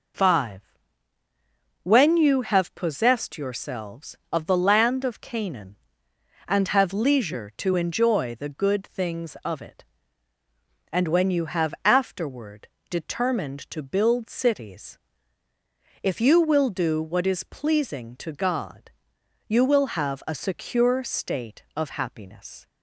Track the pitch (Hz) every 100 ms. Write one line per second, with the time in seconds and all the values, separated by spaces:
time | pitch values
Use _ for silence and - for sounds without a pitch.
0 | _ - 190 165 117 98 _ _ _ _
1 | _ _ _ _ _ _ _ _ 180 226
2 | 302 339 294 269 226 196 180 - 170 143
3 | 233 262 - - 135 123 - 120 107 117
4 | - - _ 160 160 180 180 208 233 262
5 | 262 - - 226 202 123 95 104 _ _
6 | _ _ _ _ - 202 190 202 190 196
7 | 247 285 175 135 104 - 190 180 170 165
8 | 233 208 123 117 147 139 196 202 - -
9 | 175 165 165 - 175 151 110 - _ _
10 | _ _ _ _ _ _ _ _ _ 180
11 | 170 175 190 175 156 175 160 - 196 254
12 | 254 - 151 127 107 104 - _ _ 175
13 | - - 247 240 143 143 - 165 135 196
14 | 220 240 226 - 247 214 107 92 - -
15 | _ _ _ _ _ _ _ _ _ _
16 | 190 175 240 339 311 294 269 185 165 156
17 | 160 175 180 185 - - 302 311 277 135
18 | 117 123 170 147 190 160 98 101 - _
19 | _ _ _ _ _ 226 254 285 269 170
20 | 143 139 - 156 - - - 240 240 254
21 | 254 - - 143 117 - _ - 156 -
22 | 123 - 95 95 - - _ _